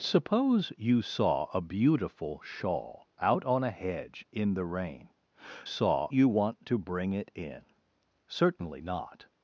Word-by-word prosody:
'Suppose 220 - +3
you 120 +1 +3
saw - - +1
a 95 - 0
beautiful 110 - +1
shawl - - -5
out - - +3
on 130 +1 +2
a 125 - +1
hedge 95 -5 -7
in 105 -2 0
the 95 -1 -2
rain, 85 -6 -6 0.6
saw - - +1
you 135 -1 +6
want 105 -2 +1
to 120 - +1
bring 90 0 -3
it 100 +1 -4
in?' - - -10 0.6
'Certainly 170 - 0
not. 90 +3 -8
105 Hz, 140 wpm, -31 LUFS, 90-130 Hz, 0.6 s, you